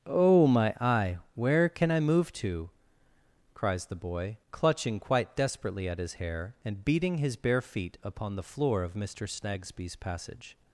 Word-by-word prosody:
"Oh, 180 -3 +8
my 115 -4 +5
eye! 110 -7 +2 0.2
Where 150 +9 +4
can 170 -1 +1
I 160 - +4
move 160 +2 +3
to!" 85 -5 -5 0.8
cries 90 -2 -2
the 95 - -9
boy, 90 +4 -7
clutching 155 -9 +1
quite 125 +4 0
desperately 105 -8 -2
at 90 0 -5
his 90 -1 -5
hair 85 +6 -7
and 105 -3 -7
beating 170 +4 +2
his 145 -6 -1
bare 125 +2 +2
feet 105 -8 -7
upon 100 +1 -7
the 95 -3 -8
floor 135 -10 0
of 90 +2 -7
Mister 105 +1 -6
Snagsby's 95 -2 -7
passage. 115 +6 -10
110 Hz, 160 wpm, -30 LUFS, 90-140 Hz, 0.8 s, Oh